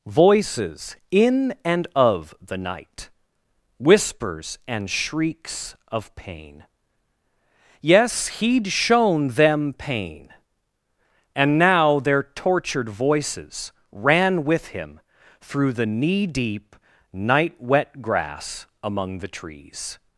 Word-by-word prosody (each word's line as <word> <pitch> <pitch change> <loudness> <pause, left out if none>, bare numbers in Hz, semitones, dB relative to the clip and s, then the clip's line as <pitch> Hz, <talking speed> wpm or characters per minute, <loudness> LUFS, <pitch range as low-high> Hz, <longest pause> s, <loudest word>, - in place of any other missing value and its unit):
Voices 195 - +2 0.2
in 250 +7 +3
and 170 0 -1
of 90 - +2
the 95 +1 -9
night. 90 -2 -11 0.7
Whispers 80 -3 +2
and 110 -5 -6
shrieks 160 - -4
of 110 -3 -8
pain. 75 -5 -17 1.2
Yes, 200 +10 +4
he'd 230 0 0
shown 190 -8 +3
them 150 +2 +3
pain, 90 - -8 1.1
and 145 +2 +3
now 165 -5 +5
their 140 -1 +1
tortured 140 -4 -3
voices 140 +7 -3 0.2
ran 165 - +2
with 165 +1 0
him 75 0 -12 0.4
through 140 -2 -2
the 120 0 -2
knee 155 - -1
deep, 105 - -6 0.3
night 130 - +1
wet 140 +2 -1
grass 110 -2 -5
among 95 -3 -6
the - - -11
trees. 75 -4 -12
140 Hz, 100 wpm, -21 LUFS, 100-170 Hz, 1.2 s, now